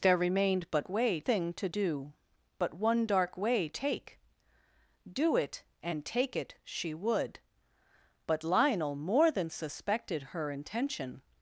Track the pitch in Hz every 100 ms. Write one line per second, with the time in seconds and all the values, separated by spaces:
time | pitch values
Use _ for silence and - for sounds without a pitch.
0 | 185 180 175 190 196 185 175 151 - 202
1 | 240 165 196 214 170 170 190 208 190 143
2 | 139 - _ _ _ _ 175 180 220 233
3 | 220 196 180 - 208 240 156 - 285 -
4 | - - _ _ _ _ _ _ _ _
5 | - 180 330 233 143 - _ _ 170 156
6 | - 247 262 170 135 - - - 170 156
7 | 208 214 127 - _ _ _ _ _ _
8 | _ _ - 156 160 185 285 196 147 143
9 | 160 240 330 233 165 - 151 - - 220
10 | - 160 135 175 151 143 147 226 247 -
11 | 131 123 _ _